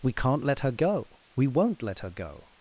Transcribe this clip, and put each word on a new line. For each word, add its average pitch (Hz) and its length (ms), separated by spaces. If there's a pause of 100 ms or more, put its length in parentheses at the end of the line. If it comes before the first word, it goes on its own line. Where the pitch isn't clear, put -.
We 131 120
can't 135 300
let 139 180
her 135 100
go! 156 500 (140)
we 135 120
won't 170 360
let 101 160
her 92 120
go! 78 400 (100)